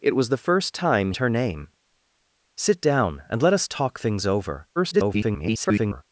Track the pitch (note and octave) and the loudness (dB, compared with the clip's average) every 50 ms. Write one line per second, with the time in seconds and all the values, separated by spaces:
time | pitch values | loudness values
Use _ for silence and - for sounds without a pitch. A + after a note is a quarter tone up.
0 | - C#3+ F3+ C3+ B2+ A2+ C3+ B2+ - - F3 G3 F#3 - - - F3+ E3+ B2+ G#2 | 2 2 2 2 0 0 -2 -2 0 0 2 2 0 -2 -6 -2 0 2 4 4
1 | G2 G2 F#2 - C3 A#2+ A2+ A#2 B2+ A2+ E2 D2+ D2 - _ _ _ _ _ _ | 2 0 0 -2 -2 0 0 0 -2 -2 -4 -8 -12 -16 _ _ _ _ _ _
2 | _ _ _ _ _ _ _ _ _ _ _ - - - G3+ - - D3+ C#3+ C3+ | _ _ _ _ _ _ _ _ _ _ _ -4 0 0 0 2 2 2 2 2
3 | A2+ F2 D2 C#2 - - - A2+ C#3 F3+ G3+ F#3 - - - - C#3 B2+ _ - | 0 0 -2 -6 -8 -6 -2 2 2 2 2 2 0 -6 -4 -2 -2 -4 _ -4
4 | - A#2 G#2 G2 F#2+ G2 G2 G#2 F#2+ - C#2+ C#2 D#2 _ _ E3+ F#3 - F3 G3+ | -4 -2 -2 0 0 0 0 0 -2 -6 -10 -10 -12 _ _ -2 -2 2 2 2
5 | F#3+ G#2 G2 G#2 G#2 A2+ G#2 D2 D2+ G2 A2+ A2 - - G#2 G2+ A2+ G#2 D#2 C2 | 2 2 0 0 0 0 -2 -2 -2 -4 -2 -2 0 0 0 2 0 -2 -4 -8
6 | - _ | -12 _